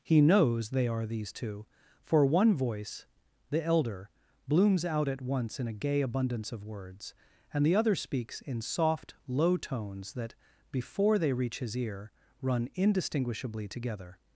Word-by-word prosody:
He 160 -2 +6
knows 145 - +5
they 130 -1 +1
are 115 -1 -2
these 110 -3 -5
two, 105 -3 -7 0.4
for 155 -3 +5
one 190 +10 +5
voice, 110 -7 -4 0.4
the 160 +2 0
elder, 120 - 0 0.4
blooms 185 +3 +5
out 155 -4 0
at 135 0 -3
once 125 -3 -3
in 125 - -2
a 115 - -5
gay 145 +6 0
abundance 125 -4 -2
of 110 -4 -9
words, 100 -3 -11 0.4
and 145 0 +3
the 170 +4 +5
other 215 -1 +4
speaks 130 -7 -4
in 125 -5 -5
soft, 160 +6 0
low 160 +8 +3
tones 100 - -7
that, 120 -1 -7 0.4
before 200 - +2
they 155 -8 +1
reach 125 -2 -2
his 120 -3 -5
ear, 105 -4 -5 0.3
run 125 -2 0
indistinguishably 130 - 0
together. 100 -6 -7
125 Hz, 160 wpm, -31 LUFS, 110-155 Hz, 0.4 s, He